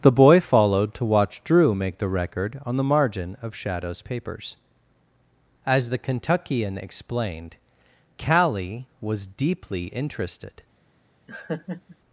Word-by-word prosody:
The 140 -2 +9
boy 135 +7 +10
followed 105 - +3
to 120 - -3
watch 105 -3 +2
Drew 165 -9 +5
make 95 -2 -4
the 100 - -2
record 95 +7 -4
on 120 +1 -3
the 135 - +1
margin 125 -11 +1
of 115 -1 -8
Shadow's 90 -3 -6
papers. 120 -2 -9 1.1
As 130 -2 +2
the 125 - -1
Kentuckian 125 - -2
explained, 95 -3 -6 0.6
Callie 130 - +1
was 105 -2 -4
deeply 100 - -4
interested. 105 - -6
110 Hz, 115 wpm, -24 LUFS, 95-135 Hz, 1.1 s, boy